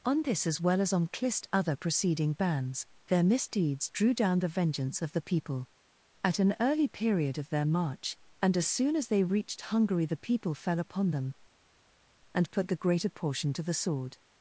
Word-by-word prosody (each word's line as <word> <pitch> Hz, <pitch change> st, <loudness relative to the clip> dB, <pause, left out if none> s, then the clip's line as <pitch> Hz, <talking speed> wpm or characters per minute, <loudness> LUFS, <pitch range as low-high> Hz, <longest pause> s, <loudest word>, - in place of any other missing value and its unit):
On 280 Hz, +6 st, +2 dB
this 230 Hz, -, 0 dB
as 160 Hz, 0 st, 0 dB
well 180 Hz, +2 st, +3 dB
as 195 Hz, -1 st, +1 dB
on 175 Hz, -3 st, +3 dB
clist 250 Hz, +6 st, -2 dB
other 180 Hz, -6 st, +2 dB
preceding 160 Hz, 0 st, +1 dB
bands, 140 Hz, -7 st, -2 dB, 0.2 s
their 180 Hz, -1 st, +3 dB
misdeeds 180 Hz, -, +1 dB
drew 230 Hz, +5 st, +3 dB
down 190 Hz, -6 st, +3 dB
the 180 Hz, -, 0 dB
vengeance 155 Hz, -6 st, -1 dB
of 155 Hz, -, -4 dB
the 170 Hz, -, -1 dB
people. 145 Hz, -7 st, -3 dB, 0.5 s
At 190 Hz, 0 st, +2 dB
an 195 Hz, +1 st, +4 dB
early 290 Hz, +5 st, +3 dB
period 190 Hz, -, 0 dB
of 150 Hz, 0 st, -7 dB
their 150 Hz, -1 st, +1 dB
march, 160 Hz, -4 st, -1 dB, 0.2 s
and 190 Hz, -1 st, +4 dB
as 175 Hz, -, +2 dB
soon 270 Hz, -, +2 dB
as 290 Hz, -7 st, -1 dB
they 205 Hz, -3 st, +4 dB
reached 200 Hz, +3 st, -2 dB
Hungary, 205 Hz, -7 st, +2 dB
the 165 Hz, -, -3 dB
people 210 Hz, -3 st, -2 dB
fell 170 Hz, +4 st, -2 dB
upon 185 Hz, +2 st, -1 dB
them, 135 Hz, -3 st, -4 dB, 1.0 s
and 175 Hz, -3 st, +1 dB
put 195 Hz, -2 st, -1 dB
the 185 Hz, -2 st, -1 dB
greater 175 Hz, +4 st, +1 dB
portion 145 Hz, -4 st, -3 dB
to 170 Hz, -, -4 dB
the 170 Hz, +1 st, -2 dB
sword. 140 Hz, -6 st, -2 dB
175 Hz, 190 wpm, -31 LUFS, 155-200 Hz, 1.0 s, an